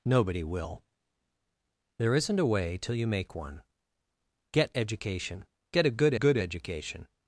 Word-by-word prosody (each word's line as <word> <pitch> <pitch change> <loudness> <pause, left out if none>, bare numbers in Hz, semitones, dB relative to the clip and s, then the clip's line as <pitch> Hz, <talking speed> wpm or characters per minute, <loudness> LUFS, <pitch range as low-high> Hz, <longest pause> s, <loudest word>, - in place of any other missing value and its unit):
Nobody 110 -9 +2
will. 80 0 -7 1.2
There 115 +2 +3
isn't 190 +7 +2
a 175 - +4
way 90 -7 0
till 120 - -4
you 115 0 -1
make 100 -5 -3
one. 75 -3 -10 0.9
Get 155 0 +3
education, 105 - -4 0.3
get 170 -2 +5
a 145 - +5
good 150 +3 +4
good 140 +1 +4
education. 85 -5 -6
110 Hz, 140 wpm, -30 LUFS, 90-130 Hz, 1.2 s, get